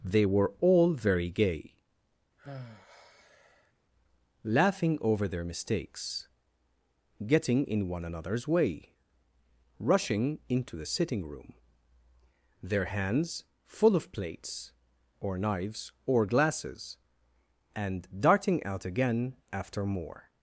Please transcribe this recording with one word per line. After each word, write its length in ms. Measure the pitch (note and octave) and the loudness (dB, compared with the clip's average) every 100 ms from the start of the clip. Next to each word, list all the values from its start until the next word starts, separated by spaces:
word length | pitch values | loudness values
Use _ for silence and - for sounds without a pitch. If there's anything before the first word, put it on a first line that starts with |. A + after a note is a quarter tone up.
They 220 | F#2+ G#2+ | 2 4
were 260 | G2+ G2 G2+ - | 6 4 2 4
all 320 | F3+ F3+ E3+ | 6 6 6
very 360 | D3 G#2 F2+ F2 | 4 2 2 0
gay, 460 | F2+ G2+ D#2+ - _ _ _ _ _ _ _ C#3+ C3+ A#2+ G#2+ - - - - _ _ _ _ _ _ _ _ _ _ _ _ | 2 2 0 -8 _ _ _ _ _ _ _ -16 -14 -14 -18 -20 -20 -20 -20 _ _ _ _ _ _ _ _ _ _ _ _
laughing 540 | A2 A#2+ F#3+ F#3+ E3 D#3 | 0 4 4 2 0 2
over 260 | A2 G#2 G2+ | 2 2 0
their 180 | E2+ | -2
mistakes, 840 | F2 - - G#2 - - - - - _ _ _ _ _ _ _ _ _ G#2 | -6 -8 -2 -4 -4 -12 -10 -12 -14 _ _ _ _ _ _ _ _ _ 2
getting 380 | D#3 C#3 B2 | 2 4 0
in 240 | C#3+ G#2+ F#2 | 2 -2 -2
one 160 | F2 | -4
another's 420 | E2+ E2 E2+ A#2 C#3+ | -6 -6 -4 -4 0
way, 460 | E3+ B2+ D2+ - _ _ _ _ _ _ _ _ _ | 2 2 -2 -12 _ _ _ _ _ _ _ _ _
rushing 580 | A2 F#3+ - G#2 C3 D3+ _ | 0 0 2 0 0 -4 _
into 260 | B2+ B2 E2 | -2 -2 -10
the 80 | |
sitting 400 | D2+ - E3+ G#2+ | -8 -4 -2 -2
room, 300 | D#2 C#2 - - _ _ _ _ _ _ _ _ _ _ | -6 -12 -16 -20 _ _ _ _ _ _ _ _ _ _
their 220 | F#2 G2+ | -2 -2
hands 600 | F#2 G2+ F#2+ A#2+ E3 - _ _ | 0 -2 0 0 -2 -8 _ _
full 320 | _ - A3 F#3 | _ 2 4 4
of 160 | - | -2
plates 600 | - F2 F2 - - - _ _ _ _ _ | -8 -8 -8 -14 -14 -16 _ _ _ _ _
or 160 | G2+ F#2 | -6 -2
knives 540 | G#2+ F#2+ G2 G#2+ - _ - | 0 0 -4 -8 -14 _ 2
or 200 | B2 | 2
glasses, 720 | G2+ A#2+ D#3 - C#2 - - - _ _ _ _ _ _ _ - | 4 4 2 0 -10 -12 -16 -18 _ _ _ _ _ _ _ -6
and 320 | G2+ F#2 - G2 | -4 -4 -8 0
darting 460 | C3 G3+ G3+ E3+ | 4 4 2 -2
out 200 | G2 F#2+ | -2 -6
again 520 | F#2+ F2+ B2+ A#2 B2+ C3 _ | -4 -2 0 0 -4 -8 _
after 340 | G2 - G#2 G2+ | -10 -6 -4 -2
more. 440 | G2 D#2 - - _ | -4 -6 -14 -20 _